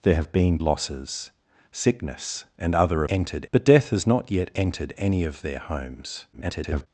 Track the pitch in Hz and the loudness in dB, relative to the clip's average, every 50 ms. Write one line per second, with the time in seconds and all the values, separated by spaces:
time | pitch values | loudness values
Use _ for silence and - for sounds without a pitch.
0 | - 98 82 80 80 - - 95 90 90 85 78 82 78 73 - - - 73 67 | 4 4 4 4 2 0 2 2 4 4 2 2 2 0 0 0 -4 -10 -10 -12
1 | 69 - - - - - _ _ _ _ _ _ _ _ - - - 123 120 - | -10 -12 -12 -12 -14 -16 _ _ _ _ _ _ _ _ -14 0 0 0 0 0
2 | - 71 62 - - - - - - _ _ - 87 85 82 85 87 82 85 78 | -6 -10 -10 -10 -12 -12 -12 -12 -14 _ _ -4 -2 0 2 4 2 4 2 0
3 | 76 73 98 95 90 - - 76 69 - - 127 127 139 143 147 - - 117 98 | 0 0 0 -2 -2 -2 -4 -10 -6 0 0 2 6 8 6 6 6 2 -2 0
4 | - 113 117 123 - - 98 90 90 - _ - 95 92 82 - 71 - - - | 2 2 2 2 0 -2 -2 -2 -2 -2 _ 0 0 0 -2 -4 -8 -10 -6 -4
5 | 98 98 95 90 85 78 71 - - 76 69 65 - - 78 71 65 64 64 64 | 0 0 2 2 0 -2 -4 -6 -8 -8 -8 -8 -8 -8 -8 -8 -6 -10 -14 -14
6 | - - - - - _ _ 69 73 87 - 85 - - 82 71 - _ | -14 -14 -16 -16 -18 _ _ -8 -8 -6 -6 -6 -6 -4 -4 -4 -4 _